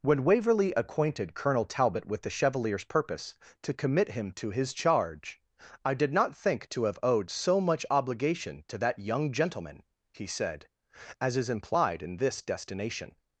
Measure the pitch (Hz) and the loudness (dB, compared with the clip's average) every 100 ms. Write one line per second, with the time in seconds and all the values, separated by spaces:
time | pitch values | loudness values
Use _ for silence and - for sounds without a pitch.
0 | 131 147 135 226 226 220 196 - - - | 4 4 6 6 6 4 4 2 -2 0
1 | 156 147 92 - 143 131 104 - 123 87 | 0 0 -6 -2 2 2 0 2 2 2
2 | - 104 104 - 139 131 113 98 - 160 | -4 -4 -4 2 2 2 0 -2 0 0
3 | - 80 - - - _ - 135 139 147 | 0 -6 -8 -16 -20 _ -6 -2 0 2
4 | 214 127 98 - 110 107 131 - 165 151 | 0 -2 -6 -6 -4 -2 -4 0 2 2
5 | 85 78 - - _ _ - - 131 135 | 0 -8 -16 -18 _ _ -20 -6 -4 0
6 | 147 170 202 - 202 135 - - 110 98 | 2 2 0 0 0 0 -4 0 0 2
7 | 127 117 90 - - 190 180 160 - 139 | 2 2 0 -4 2 2 2 0 2 0
8 | 127 117 143 170 - 71 - 104 117 - | 2 -2 -2 -2 -6 -12 -10 -2 -2 -2
9 | 101 120 151 123 170 - 80 71 _ _ | -2 0 0 0 0 -2 -10 -14 _ _
10 | _ - 95 - 95 76 - _ _ - | _ -12 -10 -4 -4 -4 -16 _ _ -20
11 | - - 131 123 117 110 - 175 135 85 | -20 -4 -2 0 -2 -4 -2 0 0 -2
12 | 82 90 131 - - 92 - 95 110 - | -8 -2 -2 -2 -6 -6 -6 -6 -6 -6
13 | - _ _ _ | -12 _ _ _